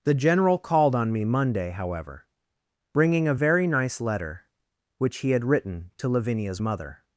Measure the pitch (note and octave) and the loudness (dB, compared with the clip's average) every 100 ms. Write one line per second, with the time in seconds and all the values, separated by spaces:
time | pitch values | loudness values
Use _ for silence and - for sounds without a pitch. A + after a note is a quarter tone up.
0 | D3 C#3+ D3 F3+ F#3 F3+ - D#3+ D3+ B2 | 0 2 2 4 2 2 2 4 4 2
1 | A2+ A2 G#2+ C3 C3+ G#2 F2 F2 F#2 E2+ | 0 0 0 0 0 -2 -4 -6 -6 -6
2 | D2 C2+ _ _ _ _ _ _ _ C#3+ | -10 -18 _ _ _ _ _ _ _ 2
3 | E3 E3+ D#3 C3 D3+ F3 F3+ C#3 B2+ - | 2 2 0 2 2 2 2 0 -2 -2
4 | A#2 G#2 D#2+ D#2+ _ _ _ _ _ _ | -4 -2 -6 -10 _ _ _ _ _ _
5 | C3 - C3 B2+ A#2+ C#3+ G2 F2 F2 - | -4 -2 0 0 2 -2 -2 -10 -12 -6
6 | C3 B2 A#2 A2+ G2+ F#2 A2 G2+ D2 - | -2 0 0 -2 -4 -4 -4 -4 -8 -14
7 | _ | _